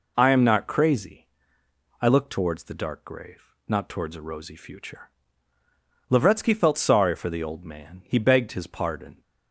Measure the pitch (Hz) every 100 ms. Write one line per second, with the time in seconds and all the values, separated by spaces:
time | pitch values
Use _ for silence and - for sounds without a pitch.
0 | _ - 131 131 120 107 - - 160 127
1 | 87 - _ _ _ _ _ _ _ _
2 | 120 135 131 - 87 78 - 92 78 73
3 | - 80 82 - _ _ - 104 95 -
4 | 80 80 78 78 80 80 - 95 - -
5 | - _ _ _ _ _ _ _ _ _
6 | _ 123 147 220 - 220 160 - - 110
7 | 95 82 87 82 78 80 82 76 76 92
8 | _ 123 110 131 117 - 85 - 85 76
9 | 71 - _ _ _